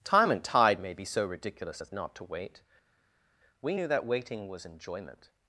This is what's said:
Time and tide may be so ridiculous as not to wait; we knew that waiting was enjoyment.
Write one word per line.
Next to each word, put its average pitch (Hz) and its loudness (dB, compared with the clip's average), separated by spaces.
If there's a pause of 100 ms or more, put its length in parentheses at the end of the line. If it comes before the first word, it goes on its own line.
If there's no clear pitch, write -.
Time 202 6
and 95 0
tide 107 6
may 92 -8
be 92 -10
so 107 0
ridiculous 90 -8
as 80 -12
not 95 -6
to - -14
wait; 92 -10 (1000)
we 165 -2
knew 185 -2
that 143 2
waiting 120 -4
was 95 -12
enjoyment. 85 -12 (200)